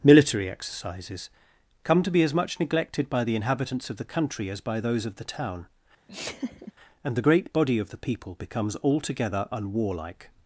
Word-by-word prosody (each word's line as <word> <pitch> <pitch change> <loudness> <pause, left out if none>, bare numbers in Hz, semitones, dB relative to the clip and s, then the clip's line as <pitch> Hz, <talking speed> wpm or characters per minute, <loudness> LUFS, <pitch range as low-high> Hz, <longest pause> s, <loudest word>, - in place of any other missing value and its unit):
Military 145 -9 +10
exercises 90 0 -8 0.5
come 160 +3 +6
to 190 - -1
be 175 -3 +6
as 155 -2 +1
much 175 +2 0
neglected 160 -3 0
by 125 -3 +1
the 115 -1 0
inhabitants 130 +3 -2
of - - -9
the - - -7
country 140 -11 -2
as 100 +1 -6
by 110 0 -3
those 115 -1 -1
of 110 -4 -7
the - - -10
town, 90 -1 -7 1.4
and - - -2
the 125 - +1
great 160 +7 +5
body 145 -7 +3
of 105 - -3
the - - -13
people 105 -7 -6
becomes 105 +1 -4
altogether 135 -8 0
unwarlike. 100 -7 -4
120 Hz, 170 wpm, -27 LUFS, 105-145 Hz, 1.4 s, Military